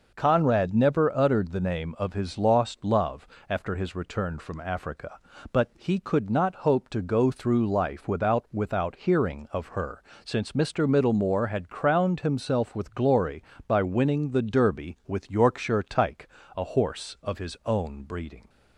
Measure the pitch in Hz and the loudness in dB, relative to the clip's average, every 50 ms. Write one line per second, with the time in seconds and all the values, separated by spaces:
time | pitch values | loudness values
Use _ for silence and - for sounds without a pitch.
0 | _ _ _ - - 147 160 170 160 131 117 104 95 90 101 113 127 143 143 160 | _ _ _ 0 2 4 4 4 4 4 4 4 2 2 4 4 4 4 4 4
1 | 156 151 - 131 135 139 131 110 98 82 85 95 92 92 87 82 80 85 85 - | 2 2 2 2 2 4 4 2 0 0 -2 -2 0 0 0 -2 -4 -6 -4 -4
2 | 101 95 92 98 98 87 - - 101 110 113 120 117 - - _ - 101 113 107 | -6 -4 -2 -4 -6 -6 -4 0 2 4 4 4 2 0 -8 _ -2 0 2 2
3 | 90 69 65 73 - - - - - - 101 92 - - 92 90 95 87 - 90 | 2 0 -6 -10 -18 -20 -20 -20 -6 -4 -4 -4 -4 -6 -4 -4 -4 -6 -6 -8
4 | 87 - - 110 98 87 82 76 - - 87 78 82 92 90 85 - 80 73 - | -10 -6 -4 -4 -4 -4 -6 -8 -10 -12 -12 -10 -6 -6 -6 -6 -6 -10 -10 -10
5 | - - - - _ - - - - - - 131 117 _ _ _ - - 185 196 | -14 -16 -16 -18 _ -20 -20 -20 -18 -2 0 0 0 _ _ _ -4 -4 -4 -2
6 | _ - - 151 107 95 110 143 180 185 - - - 151 135 127 _ _ - 110 | _ 0 -2 0 0 0 0 0 0 -2 -4 -2 0 2 2 2 _ _ -6 -6
7 | 92 87 110 113 123 131 127 - - 123 120 120 117 101 98 101 90 76 71 - | -4 0 2 2 2 2 0 -2 0 0 2 2 2 2 2 0 0 -2 -4 -8
8 | - - 98 85 104 107 113 117 _ _ - 104 104 - 110 98 87 87 - - | -4 -4 -2 0 2 2 2 0 _ _ -4 -4 -4 -2 -2 -2 -2 -4 -6 -4
9 | - 180 180 165 120 87 69 71 73 - - 92 85 - - 98 82 67 60 - | 0 0 2 2 2 0 -2 -8 -12 -6 -6 -6 -6 -6 -6 -6 -6 -6 -8 -16
10 | _ - - - _ - - 113 104 - - 131 156 - - - 156 139 135 143 | _ -20 -20 -20 _ -4 -4 -4 -4 -2 -2 -2 -2 -2 0 0 0 2 4 4
11 | 127 120 113 104 101 95 95 98 117 110 107 101 87 - - - - 147 151 175 | 4 4 2 2 2 2 0 0 0 -2 -4 -6 -6 -8 -10 -2 0 2 2 2
12 | 185 185 180 151 - 156 143 127 - - 135 123 117 - - 110 101 - - - | 2 0 -2 -2 -2 -2 -2 -2 -2 -2 0 0 0 -2 -4 -8 -8 -8 -4 0
13 | 123 139 135 113 90 76 71 78 _ - - - - - 110 104 98 92 92 117 | 2 4 4 4 2 0 -6 -10 _ -20 -20 -20 -2 0 2 2 2 2 0 0
14 | 135 143 143 147 151 139 123 131 117 110 101 135 123 107 78 73 73 78 - _ | 2 2 0 0 -2 0 -2 -2 -2 2 2 4 4 4 2 -2 -10 -12 -14 _
15 | _ - 98 95 - - 98 104 117 123 - - - - 117 104 95 _ - - | _ -6 -6 -6 -6 -2 2 4 4 4 4 0 -4 -2 -2 -2 -2 _ 0 0
16 | 110 76 67 - - _ - - - - - 95 90 - - 131 110 78 - - | 0 0 -2 -12 -20 _ -20 -20 -20 -12 -8 -8 -8 0 0 0 0 0 -4 -10
17 | - - - _ - 101 95 - 95 85 - - _ 113 113 104 85 73 71 71 | -14 -16 -16 _ -8 -8 -8 -6 -8 -10 -10 -10 _ -2 -2 -2 -2 -4 -8 -12
18 | 69 73 90 87 82 73 - - - - _ _ _ _ _ | -12 -10 -8 -8 -8 -10 -12 -18 -20 -20 _ _ _ _ _